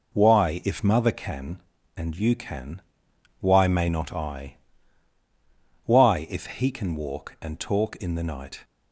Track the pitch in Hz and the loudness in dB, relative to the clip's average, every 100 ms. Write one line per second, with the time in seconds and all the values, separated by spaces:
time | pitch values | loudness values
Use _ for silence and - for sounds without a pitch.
0 | _ 101 104 110 85 85 98 - 98 113 | _ 4 6 6 4 -2 -4 -2 2 2
1 | 113 - - 71 67 90 _ _ _ - | 2 -2 -8 -8 -8 -12 _ _ _ -8
2 | 82 82 110 120 - 69 67 87 _ _ | -6 -2 -2 -2 -4 -12 -10 -14 _ _
3 | _ _ _ _ 95 95 95 90 87 82 | _ _ _ _ 4 4 6 2 0 -2
4 | 80 87 76 69 69 - _ _ _ _ | -4 -6 -6 -8 -14 -18 _ _ _ _
5 | _ _ _ _ _ _ _ _ - 123 | _ _ _ _ _ _ _ _ 2 6
6 | 123 85 80 90 - - 131 131 92 78 | 6 4 -2 -8 -10 -4 -4 -2 -4 -4
7 | 73 71 - - 80 78 - 101 107 - | -6 -8 -10 -12 -10 -8 -2 -2 -2 -4
8 | 90 82 82 67 67 - - _ _ | -4 -2 -4 -6 -10 -16 -20 _ _